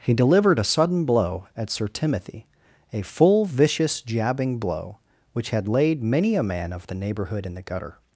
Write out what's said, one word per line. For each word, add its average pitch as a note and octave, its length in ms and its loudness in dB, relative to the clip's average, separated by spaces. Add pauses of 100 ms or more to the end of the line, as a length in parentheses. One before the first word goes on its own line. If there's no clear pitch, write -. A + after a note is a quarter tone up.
He B2 120 2
delivered D#3 440 4
a A2 60 0
sudden E3+ 420 2
blow F#2+ 500 0
at A2 140 -6
Sir - 180 -4
Timothy A2+ 600 -4 (440)
a G#2 120 -4
full, G3+ 420 4
vicious, D3+ 560 0
jabbing B2 560 -2
blow F2+ 400 -6 (360)
which A#2 180 -6
had G#2 160 -2
laid C#3+ 360 0
many E3 320 0
a D#3+ 80 0
man F2 300 -4
of F2+ 140 -12
the F#2 80 -8
neighbourhood G2+ 500 -6
in F2+ 80 -8
the F#2 80 -12
gutter. F2+ 360 -10 (180)